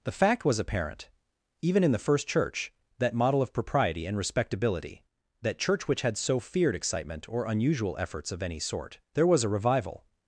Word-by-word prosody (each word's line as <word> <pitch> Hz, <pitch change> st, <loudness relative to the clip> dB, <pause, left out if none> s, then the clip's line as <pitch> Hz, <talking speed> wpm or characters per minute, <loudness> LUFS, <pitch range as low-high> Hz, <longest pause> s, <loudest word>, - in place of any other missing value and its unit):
The -, -, -4 dB
fact 215 Hz, +5 st, +3 dB
was 140 Hz, -7 st, +4 dB
apparent. 105 Hz, -, -4 dB, 0.5 s
Even 180 Hz, +4 st, +4 dB
in 165 Hz, -, +6 dB
the 115 Hz, -, +2 dB
First 145 Hz, +2 st, +2 dB
Church, -, -, -1 dB, 0.3 s
that 120 Hz, -2 st, +1 dB
model 130 Hz, +3 st, +4 dB
of -, -, -4 dB
propriety 80 Hz, +1 st, 0 dB
and 100 Hz, +2 st, -3 dB
respectability, 95 Hz, -3 st, -2 dB, 0.4 s
that -, -, -2 dB
church 190 Hz, -3 st, 0 dB
which 140 Hz, -, +1 dB
had 120 Hz, -4 st, 0 dB
so 130 Hz, +2 st, +1 dB
feared 175 Hz, +3 st, +1 dB
excitement 80 Hz, +2 st, -4 dB
or 120 Hz, 0 st, -3 dB
unusual 110 Hz, -, 0 dB
efforts -, -, -5 dB
of 95 Hz, -, -8 dB
any 85 Hz, -4 st, -5 dB
sort, -, -, -5 dB
there 160 Hz, +3 st, +5 dB
was 170 Hz, -8 st, +6 dB
a 110 Hz, -, 0 dB
revival! 120 Hz, +5 st, 0 dB
120 Hz, 185 wpm, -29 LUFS, 105-150 Hz, 0.5 s, in